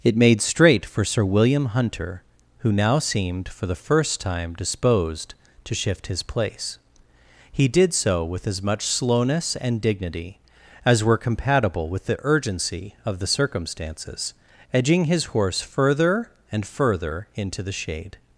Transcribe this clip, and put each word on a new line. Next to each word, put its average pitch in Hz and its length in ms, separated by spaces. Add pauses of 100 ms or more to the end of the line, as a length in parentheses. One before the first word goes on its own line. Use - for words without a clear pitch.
It 113 140
made 117 240
straight 156 420
for - 220
Sir - 180
William 117 440
Hunter, 98 560 (360)
who 113 120
now 104 260
seemed 92 520
for - 180
the 87 80
first - 440
time 85 360
disposed 85 800 (300)
to 113 100
shift - 320
his 92 160
place. - 560 (760)
He 139 140
did 175 260
so 87 320
with 90 220
as 98 160
much 101 200
slowness 127 760
and 120 240
dignity 92 560 (480)
as 120 180
were 113 140
compatible 110 720
with 92 180
the 110 180
urgency 95 720 (100)
of 98 140
the 95 80
circumstances, - 1040 (400)
edging 151 320
his 160 220
horse 98 340
further 165 680 (220)
and 104 120
further 87 680
into 98 280
the 95 100
shade. 85 460 (180)